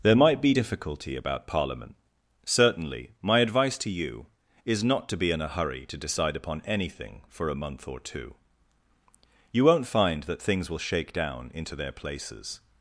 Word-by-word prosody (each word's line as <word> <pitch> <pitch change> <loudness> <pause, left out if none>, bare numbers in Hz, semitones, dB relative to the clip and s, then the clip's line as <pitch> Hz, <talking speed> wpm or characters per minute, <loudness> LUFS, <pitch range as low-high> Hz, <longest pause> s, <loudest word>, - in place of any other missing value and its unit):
"There 110 +1 +8
might 150 +6 +7
be 140 -1 +6
difficulty 105 - -2
about - - -5
Parliament 65 -3 -3 0.5
certainly. 80 - +3
My 110 +5 +5
advice 130 +3 +3
to 105 - -3
you 90 -3 -6 0.4
is 110 -2 0
not 130 +3 +1
to - - -3
be 90 -2 +1
in 80 -2 0
a 75 - -3
hurry 80 -6 -4
to - - -9
decide - - -1
upon 80 -1 -7
anything 100 -7 -4
for 80 - -5
a 75 - -2
month 70 -2 -9
or 65 -2 -9
two. - - -11 1.2
You 125 +4 +4
won't 165 -6 +7
find 90 -11 +2
that - - -6
things 95 -4 -1
will 80 - -5
shake - - -3
down - - -4
into 80 0 -8
their - - -6
places." 70 -1 -9
85 Hz, 180 wpm, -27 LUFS, 75-115 Hz, 1.2 s, There